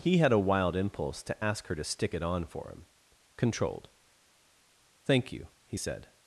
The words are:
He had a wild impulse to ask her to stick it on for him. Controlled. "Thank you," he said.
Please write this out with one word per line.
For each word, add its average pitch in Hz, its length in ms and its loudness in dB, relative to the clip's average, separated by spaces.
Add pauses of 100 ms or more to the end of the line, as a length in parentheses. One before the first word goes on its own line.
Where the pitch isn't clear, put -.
He 180 160 4
had 156 140 6
a 110 80 6
wild 95 360 4
impulse 90 480 -4
to - 220 -6
ask 107 240 -4
her 92 80 -4
to 76 80 -6
stick - 320 -4
it 82 100 -4
on 87 220 -2
for - 240 -12
him. - 160 -16 (500)
Controlled. 71 540 -2 (1160)
"Thank 131 280 2
you," - 160 -14 (160)
he - 120 -10
said. - 380 -8 (140)